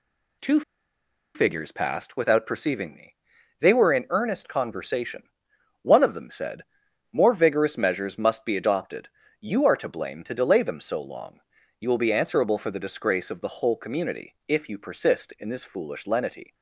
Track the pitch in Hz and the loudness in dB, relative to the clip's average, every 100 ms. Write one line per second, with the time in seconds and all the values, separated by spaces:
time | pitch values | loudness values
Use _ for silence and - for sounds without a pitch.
0 | _ _ _ _ - 302 - _ _ _ | _ _ _ _ 2 2 2 _ _ _
1 | _ _ _ - 113 80 78 - 69 73 | _ _ _ 0 0 0 -10 -4 -4 -4
2 | - - 117 113 - 113 156 117 85 73 | -8 -4 2 2 2 -4 -4 -4 -8 -12
3 | - _ _ _ _ _ 160 247 190 135 | -20 _ _ _ _ _ 4 6 6 4
4 | - 190 233 185 - 139 117 101 - 127 | 0 -2 -2 -6 -4 -2 -2 -4 -4 -4
5 | 117 - _ _ _ _ _ _ 120 226 | -4 -10 _ _ _ _ _ _ 4 6
6 | 269 85 64 - 64 58 - _ _ _ | 6 -2 -10 -8 -6 -8 -18 _ _ _
7 | _ 127 208 196 165 147 151 - 95 90 | _ 2 4 6 4 4 0 2 0 0
8 | 98 104 101 - - 98 104 98 - 67 | -4 2 0 2 -4 0 2 2 -2 -12
9 | - _ _ _ 104 214 277 143 92 80 | -14 _ _ _ -2 2 4 2 -2 -6
10 | 69 73 - 117 127 214 175 78 - 82 | -6 -6 -8 -2 0 0 -2 -6 -4 -6
11 | 69 62 50 _ _ _ _ _ 117 123 | -6 -12 -14 _ _ _ _ _ -2 2
12 | 113 107 175 151 107 104 110 95 95 - | 2 2 2 0 2 0 -2 -6 -6 -2
13 | 110 95 - 92 98 - 123 110 110 139 | 0 0 -2 -8 -8 -2 -2 -2 -4 -4
14 | 151 62 - _ - 151 - 101 - - | -4 -6 -12 _ -4 -4 -2 -12 -10 -2
15 | 165 101 - - 107 127 - 98 76 69 | 0 0 -6 -10 -8 -8 -8 -10 -8 -10
16 | - 117 107 - - _ | -2 -2 -2 -10 -20 _